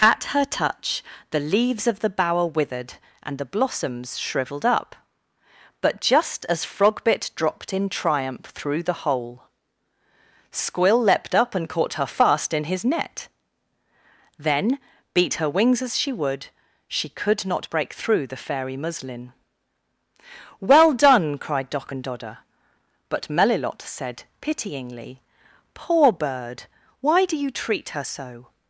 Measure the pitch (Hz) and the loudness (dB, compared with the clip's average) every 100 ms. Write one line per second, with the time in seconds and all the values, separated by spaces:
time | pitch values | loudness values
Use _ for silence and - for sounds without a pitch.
0 | 214 - - - - - 151 - - - | 4 4 0 0 0 0 0 0 -4 -6
1 | - - _ 151 147 208 247 226 240 208 | -10 -20 _ -2 2 2 2 0 -2 0
2 | 214 185 170 175 175 151 143 123 123 - | -2 0 2 2 2 0 -2 -4 -10 -16
3 | _ _ - 139 135 202 262 - 143 120 | _ _ -8 -6 -4 0 0 0 -4 -6
4 | 123 - - 139 131 143 233 220 - - | -10 -8 -4 -2 -2 -2 2 0 -2 -20
5 | _ _ _ _ _ _ - _ 175 - | _ _ _ _ _ _ -20 _ -2 0
6 | - 269 - - - 170 - - 202 214 | 2 4 2 -8 -2 -2 -2 2 2 4
7 | - 208 - - - - - 190 196 - | 0 0 -4 -2 -2 -2 -6 -2 -2 -2
8 | 170 147 131 127 - - 147 151 165 - | 0 0 -2 -8 -14 -8 -4 -2 -2 -2
9 | 156 131 120 123 _ _ _ _ _ _ | 0 -2 -4 -14 _ _ _ _ _ _
10 | _ _ _ _ _ - - - 180 240 | _ _ _ _ _ -8 -6 0 4 4
11 | 220 175 - 190 240 185 160 170 - - | 4 2 2 0 0 -2 -4 -2 -2 -2
12 | 135 - 226 151 - 151 151 185 226 320 | -6 2 4 4 0 -4 -2 -2 -2 -2
13 | - - - _ _ _ _ _ _ _ | -6 -10 -18 _ _ _ _ _ _ _
14 | _ _ _ - 151 143 202 277 _ _ | _ _ _ -6 -2 0 0 -2 _ _
15 | _ 175 170 - 156 160 240 247 254 - | _ 0 0 0 0 2 2 2 -2 -4
16 | - 226 139 135 - _ _ _ _ - | -4 -2 -2 -2 -8 _ _ _ _ -6
17 | - - 202 214 190 180 - 160 - - | -6 -4 0 0 0 -4 -2 -4 -4 -6
18 | - 202 131 131 - 139 131 131 160 165 | 0 0 0 -8 -4 -4 -4 -4 -6 -6
19 | 135 120 123 _ _ _ _ _ _ _ | -10 -12 -14 _ _ _ _ _ _ _
20 | _ _ - - - - 196 294 330 247 | _ _ -20 -20 -20 -8 6 8 8 6
21 | 285 240 156 143 - 143 131 139 - 135 | 6 6 4 -4 -4 -4 -2 -6 -6 -8
22 | 131 123 113 113 _ _ _ _ _ _ | -6 -8 -10 -14 _ _ _ _ _ _
23 | _ 139 - 151 214 190 123 - - - | _ -4 -2 2 4 2 -2 -6 -14 -8
24 | 131 123 - _ - 311 202 139 123 123 | -8 -10 -18 _ -6 -6 -6 -8 -10 -12
25 | 117 131 _ _ _ _ _ - - 339 | -14 -16 _ _ _ _ _ -20 0 4
26 | 285 175 147 131 120 123 - _ _ _ | 4 4 -4 -4 -8 -12 -16 _ _ _
27 | 277 349 370 294 277 - - 208 - 151 | 2 2 2 0 -4 -4 -4 -4 -4 -8
28 | 139 - 127 120 123 _ | -8 -10 -12 -14 -20 _